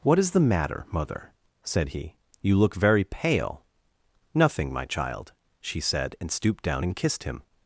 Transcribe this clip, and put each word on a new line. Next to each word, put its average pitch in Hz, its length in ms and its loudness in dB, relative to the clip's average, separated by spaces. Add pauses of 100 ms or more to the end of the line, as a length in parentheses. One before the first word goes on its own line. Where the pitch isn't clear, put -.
"What 147 140 4
is 185 140 0
the 160 180 4
matter, 85 420 0
Mother?" - 400 -6 (320)
said 78 260 -2
he; 71 280 -10 (260)
"you 98 140 4
look 101 180 6
very 104 300 4
pale." 101 640 -4 (680)
"Nothing, 156 380 2
my 65 140 -6
child," - 480 -6 (260)
she - 220 -8
said 69 400 -4
and 85 100 -8
stooped - 320 -2
down 73 220 -2
and 90 120 -2
kissed - 280 -4
him. 62 220 -8 (200)